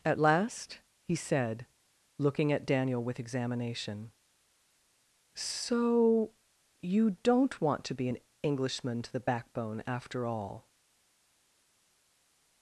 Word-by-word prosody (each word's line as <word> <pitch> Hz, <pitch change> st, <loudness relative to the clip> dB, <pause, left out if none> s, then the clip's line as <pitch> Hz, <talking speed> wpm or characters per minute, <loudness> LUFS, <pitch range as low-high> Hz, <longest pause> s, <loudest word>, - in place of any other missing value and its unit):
At 155 Hz, -2 st, +2 dB
last 155 Hz, +9 st, +3 dB, 0.2 s
he 175 Hz, -, -1 dB
said, 125 Hz, -7 st, -1 dB, 0.5 s
looking 145 Hz, +1 st, +2 dB
at 140 Hz, -, -1 dB
Daniel 130 Hz, -4 st, +2 dB
with 125 Hz, +1 st, -5 dB
examination, 120 Hz, -3 st, -5 dB, 1.2 s
"So 235 Hz, -2 st, +3 dB, 0.5 s
you 205 Hz, +2 st, +3 dB
don't 250 Hz, +1 st, +4 dB
want 150 Hz, -3 st, +1 dB
to -, -, -4 dB
be 125 Hz, -1 st, -2 dB
an 125 Hz, -2 st, -3 dB, 0.2 s
Englishman 130 Hz, -4 st, -1 dB
to -, -, -13 dB
the 130 Hz, -4 st, -6 dB
backbone 115 Hz, -3 st, -3 dB
after 125 Hz, 0 st, -4 dB
all?" 110 Hz, -4 st, -6 dB
130 Hz, 105 wpm, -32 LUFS, 120-165 Hz, 1.2 s, don't